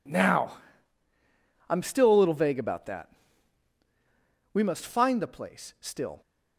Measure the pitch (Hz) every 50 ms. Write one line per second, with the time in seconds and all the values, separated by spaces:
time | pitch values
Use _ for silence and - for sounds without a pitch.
0 | _ 143 156 180 190 190 180 151 117 - - - - - _ _ _ _ _ _
1 | _ _ _ _ _ _ _ _ _ _ _ _ _ - 160 180 175 - - 269
2 | 254 226 214 208 196 170 160 143 160 147 139 123 113 104 90 85 - - 98 87
3 | 78 _ _ _ _ _ _ _ _ _ _ _ _ _ _ _ _ _ _ _
4 | _ _ _ _ _ _ _ _ _ _ _ 196 220 196 160 - - - - 240
5 | 247 262 254 226 165 - - - 113 87 - - - - _ _ - - - -
6 | 135 90 73 - _ _ _ _ _ _ _